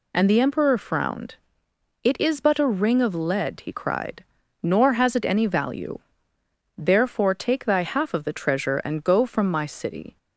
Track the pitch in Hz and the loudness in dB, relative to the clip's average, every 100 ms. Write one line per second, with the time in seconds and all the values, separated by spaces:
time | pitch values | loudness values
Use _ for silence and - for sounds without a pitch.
0 | _ 175 196 220 269 302 294 240 - 151 | _ 0 4 4 4 2 2 2 -2 -2
1 | 95 - - - _ _ _ _ _ _ | -2 -6 -12 -18 _ _ _ _ _ _
2 | 233 277 311 294 302 294 285 190 214 247 | -2 0 -2 2 0 2 0 0 2 2
3 | 240 170 160 196 143 85 - - - - | 0 -2 -2 -2 -4 -6 -12 -8 -4 -4
4 | - - _ _ _ _ 170 190 269 233 | -6 -12 _ _ _ _ 0 4 4 4
5 | 254 240 - 202 220 170 139 - 80 - | 0 0 -2 0 0 -2 -4 -8 -10 -10
6 | _ _ _ _ _ _ _ - 156 196 | _ _ _ _ _ _ _ -4 2 4
7 | 247 - 202 190 - 262 - 190 175 269 | 2 2 0 0 -2 -2 0 0 0 -2
8 | 311 165 151 - - 135 139 135 - 156 | -2 -4 -4 -4 -2 -2 -2 -4 -2 -2
9 | 165 190 254 - 196 160 147 - 113 151 | 2 2 2 0 0 -2 -4 -8 -8 -8
10 | - _ _ | -14 _ _